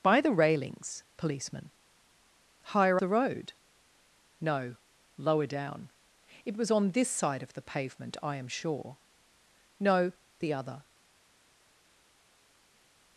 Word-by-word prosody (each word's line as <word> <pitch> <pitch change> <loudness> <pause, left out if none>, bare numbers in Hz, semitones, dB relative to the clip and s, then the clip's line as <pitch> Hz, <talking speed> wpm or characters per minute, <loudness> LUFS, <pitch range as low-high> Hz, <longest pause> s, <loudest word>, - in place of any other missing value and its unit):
"'By 190 +7 +9
the 310 0 +4
railings, 155 - +2
policeman.' 145 -6 -5 0.9
"'Higher 190 -3 +5
the 190 0 +2
road.' 230 +7 +1 0.9
"'No, 135 -7 -2 0.4
lower 155 0 +3
down.' 140 +1 -7 0.5
"'It 235 -3 -5
was 230 -1 0
on 205 -3 +4
this 255 +3 +3
side 140 - 0
of 130 +1 -13
the - - -11
pavement 135 -4 -7
I 145 -2 -3
am 130 -1 -10
sure.' 135 -1 -5 0.8
"No, 185 -2 +4 0.3
the 155 -3 -1
other.' 135 +1 -8
155 Hz, 110 wpm, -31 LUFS, 140-195 Hz, 0.9 s, By